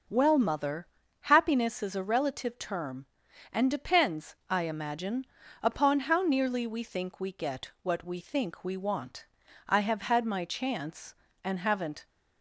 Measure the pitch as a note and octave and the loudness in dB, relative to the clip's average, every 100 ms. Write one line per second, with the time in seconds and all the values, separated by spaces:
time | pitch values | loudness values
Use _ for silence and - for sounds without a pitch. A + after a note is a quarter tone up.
0 | _ A3 D4 D4+ G3 D#3 C#3+ D3+ - _ | _ 2 4 4 4 0 -2 -4 -10 _
1 | _ _ - D4+ E4 C4+ A#3 - G3+ F#3+ | _ _ 4 6 6 2 0 -2 -4 -4
2 | F#3+ A#3 C#4+ C4+ A#3+ - - F#3 C#3+ C3 | 0 2 2 -2 -8 -8 -6 -4 -4 -8
3 | C#3 _ _ - - G#3+ B3+ C#4+ - F4+ | -12 _ _ -20 -6 0 2 0 2 4
4 | B3 D#3 - - _ F#3 E3 D#3 D3+ D3+ | 4 -2 -8 -20 _ -2 -2 -4 -6 -4
5 | F#3+ B3 C4 _ - - A3+ - C#4 C#4+ | -4 -4 -6 _ -20 -4 -4 2 2 2
6 | C4+ E4 F#4 C4+ C4 B3 A#3 A3+ A#3 F#3 | 2 2 2 2 0 -2 -4 -6 -6 -4
7 | F#3 - F#3+ - D3+ C3 - _ F#3+ F3 | -6 -6 -8 -4 -4 -4 -10 _ -2 -2
8 | F3 F3 - D4 G3 - F#3 F#3+ G3+ F#3+ | -2 -8 -2 -2 -2 -4 -6 -4 -2 -4
9 | B2 - - _ _ - - G3+ G#3 G#3+ | -6 -14 -20 _ _ -20 0 2 2 -2
10 | - A#3+ A3+ F#3+ F3 - C4 G#3+ D3 - | 2 2 2 -4 -4 -4 -4 -4 -6 -10
11 | - - _ _ F#3+ F#3 G3+ G3+ D#3+ D3+ | -20 -20 _ _ -4 -2 0 0 -2 -6
12 | - _ _ _ | -16 _ _ _